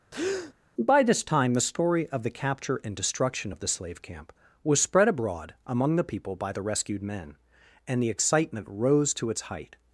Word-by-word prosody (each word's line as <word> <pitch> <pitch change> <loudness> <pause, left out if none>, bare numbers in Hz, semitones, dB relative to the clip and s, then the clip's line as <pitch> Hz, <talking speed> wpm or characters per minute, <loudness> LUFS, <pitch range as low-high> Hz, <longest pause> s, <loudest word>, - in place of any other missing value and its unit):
By 280 +1 +6
this 230 -5 +3
time 130 -6 +2
the 125 - +3
story 170 +6 +1
of 135 -1 -4
the 120 - -3
capture 135 +1 -4
and 105 -3 -7
destruction 110 +7 -1
of - - -12
the - - -6
slave - - -3
camp - - -16 0.3
was 145 -2 +4
spread 195 +3 +6
abroad 100 - -2
among 130 +5 +1
the 175 - +3
people 100 - -8
by 100 +2 -6
the 100 - -6
rescued 105 -1 -2
men, 100 -8 -9 0.5
and 125 -1 -1
the 115 - 0
excitement 135 -6 +1
rose 140 +8 +3
to 115 -2 -3
its - - -3
height. - - -12
125 Hz, 185 wpm, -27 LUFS, 105-150 Hz, 0.5 s, By